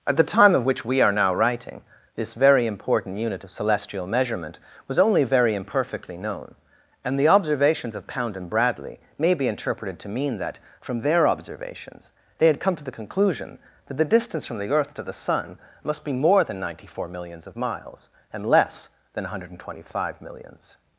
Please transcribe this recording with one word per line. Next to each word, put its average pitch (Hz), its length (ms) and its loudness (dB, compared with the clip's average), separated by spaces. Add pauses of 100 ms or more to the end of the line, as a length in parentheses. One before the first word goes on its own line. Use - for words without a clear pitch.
At 143 100 2
the 165 60 4
time 202 320 6
of 123 100 2
which 127 220 0
we 127 160 0
are 107 100 6
now 98 240 2
writing, 120 460 -2 (340)
this 107 200 -6
very 127 320 6
important 104 520 -2
unit 107 260 -4
of 95 80 -14
celestial 104 560 -2
measurement 107 520 -2 (300)
was 135 100 0
only 190 260 4
very 120 300 4
imperfectly 98 640 -4
known, 95 360 -6 (480)
and 135 160 -2
the 143 100 4
observations 151 680 2
of 101 100 -8
Pound 117 300 -6
and 90 140 -8
Bradley 104 500 -2 (180)
may 170 140 2
be 139 160 0
interpreted 107 520 -4
to 104 100 -10
mean 127 260 -2
that, 87 220 -6 (240)
from 120 180 -4
their 151 260 4
observations, - 840 -4 (240)
they 160 100 4
had 156 140 4
come 185 160 0
to 151 80 -16
the 139 140 -10
conclusion 113 600 -2 (280)
that 131 100 -8
the 151 80 4
distance 185 400 2
from 117 140 -6
the 101 120 -4
earth 143 240 2
to - 80 -10
the 92 120 -6
sun 95 440 -4 (240)
must 151 220 -6
be 151 80 -2
more 160 320 4
than 101 160 -4
ninety 87 280 -8
four 90 200 -6
millions 87 380 -10
of 95 100 -14
miles, 107 540 -8 (220)
and 104 140 -6
less - 420 2 (240)
than 104 100 -4
one 92 80 -6
hundred 90 300 -8
twenty 82 360 -10
five 85 240 -4
millions. - 560 -14 (220)